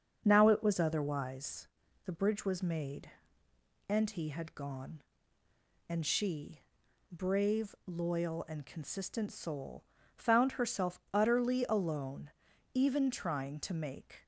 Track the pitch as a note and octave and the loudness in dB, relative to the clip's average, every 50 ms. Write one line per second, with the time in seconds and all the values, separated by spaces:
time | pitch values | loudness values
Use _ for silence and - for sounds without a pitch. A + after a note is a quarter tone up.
0 | _ _ _ _ _ G#3 G#3 G#3 G#3+ A3 G#3+ - - G#3+ G3 - E3 D#3+ D#3 D#3 | _ _ _ _ _ 6 8 10 10 8 8 6 4 2 2 4 0 2 2 0
1 | C#3+ C#3+ D3 C#3+ C3 B2+ C3+ C3 - - - - - _ _ _ _ _ _ _ | 0 0 -2 -2 -4 -4 -6 -8 -10 -10 -12 -12 -16 _ _ _ _ _ _ _
2 | _ - E3+ - G3 G#3 G#3+ - - G3 F#3 F3+ F#3+ E3+ E3 D#3+ D3 C3+ C#3 - | _ -8 -4 0 2 0 0 0 -2 -2 -2 0 -2 -2 -2 -2 -4 -6 -8 -10
3 | - D#3 - _ _ _ _ _ _ _ _ _ _ _ _ _ _ - G3+ A3 | -12 -14 -20 _ _ _ _ _ _ _ _ _ _ _ _ _ _ 0 2 2
4 | A3 G#3+ - F3 D#3 D#3 C3+ D#3+ E3 E3 _ - C#3 C#3+ C3+ C3 C3 C#3+ D#3+ D3 | 2 0 -2 -4 -4 -2 -4 -6 -8 -8 _ -8 -6 -6 -6 -6 -8 -10 -10 -14
5 | - _ _ _ _ _ _ _ _ _ _ _ _ _ _ _ _ - E3+ E3+ | -16 _ _ _ _ _ _ _ _ _ _ _ _ _ _ _ _ -4 -4 -2
6 | D#3 - - - G#3 G3 E3 D3 D3 - D#3+ - _ _ _ _ _ _ _ _ | -2 -2 -2 0 0 -2 -2 -4 -8 -10 -14 -18 _ _ _ _ _ _ _ _
7 | _ _ F3 D#3+ F#3 F#3 F#3+ G3+ G3+ G#3 G#3+ A3 A3 G3+ - _ _ - E3+ E3 | _ _ -10 -4 -2 0 2 2 2 2 2 0 -2 -6 -10 _ _ -8 -6 -2
8 | E3+ E3+ F3 E3+ E3+ E3 D#3+ E3 - - D#3 D3+ C#3 - - D#3 D3+ - - F#3+ | -2 0 0 0 0 -2 -2 -6 -6 -6 -6 -8 -8 -8 -10 -10 -8 -6 -6 -6
9 | - - - A3+ G#3+ G3 - - - E3 D3+ C#3 C3+ C3 B2 - _ _ _ _ | -8 -6 -4 -4 -4 -4 -6 -8 -6 -6 -6 -6 -6 -10 -12 -14 _ _ _ _
10 | _ _ _ - - - A3+ A#3 B3+ C4+ - - B3 B3 - - F#3 F3+ - - | _ _ _ -4 2 4 6 6 6 4 2 -2 -2 -2 0 0 -2 -2 -2 -6
11 | _ _ - G#3 G#3+ A#3 A#3+ B3 B3 A#3+ B3+ B3+ B3+ - A3 G#3 F#3 E3 D3+ D3 | _ _ 2 2 4 4 4 2 2 2 0 0 0 2 2 2 2 0 -2 -2
12 | C#3 C3 C#3 C#3+ C#3+ C#3+ _ _ _ _ _ _ _ _ _ B3+ C4 C#4 B3 D4 | -4 -6 -8 -10 -12 -14 _ _ _ _ _ _ _ _ _ 2 2 4 4 2
13 | C4+ C4+ - - - F#3 D3+ C#3 C3+ C#3 D3 D#3 - - F3+ D#3+ D#3+ C#3 C3 - | 2 2 0 -2 -2 -2 -2 -2 -2 -4 -6 -8 -6 -4 -4 -4 -4 -4 -6 -10
14 | - _ - - _ | -14 _ -20 -20 _